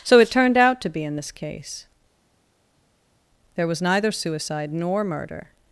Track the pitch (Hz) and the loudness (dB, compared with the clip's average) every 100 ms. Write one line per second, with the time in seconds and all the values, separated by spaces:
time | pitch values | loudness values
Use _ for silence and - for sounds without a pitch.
0 | - 247 226 254 254 247 247 254 180 160 | 6 6 6 4 4 6 4 2 -6 -6
1 | 151 147 - - 156 - - - - _ | -6 -6 -10 -12 -12 -12 -14 -16 -18 _
2 | _ _ _ _ _ _ _ _ _ _ | _ _ _ _ _ _ _ _ _ _
3 | _ _ _ _ _ - 170 165 180 190 | _ _ _ _ _ -4 -2 0 0 2
4 | 214 - 165 156 - 151 151 160 170 196 | 0 -2 -6 -6 -6 -6 -4 -4 -2 -2
5 | 208 147 151 - - _ _ | -2 -6 -8 -14 -16 _ _